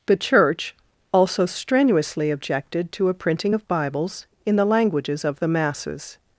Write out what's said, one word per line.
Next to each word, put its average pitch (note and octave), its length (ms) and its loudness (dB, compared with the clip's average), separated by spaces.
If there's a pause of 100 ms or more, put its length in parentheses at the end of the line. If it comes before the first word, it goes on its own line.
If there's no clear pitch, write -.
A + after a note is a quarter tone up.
The G3+ 80 4
Church F3+ 580 2 (400)
also F#3 320 4
strenuously F3+ 840 0
objected D3 640 -4
to F#3+ 160 0
a F#3 40 -2
printing F#3 400 -2
of G#3+ 160 -4
Bibles D3+ 580 -4 (200)
in G#3 100 2
the G3+ 100 2
languages F3+ 580 0
of D3 160 -4
the E3 80 0
masses. D3 720 -4 (200)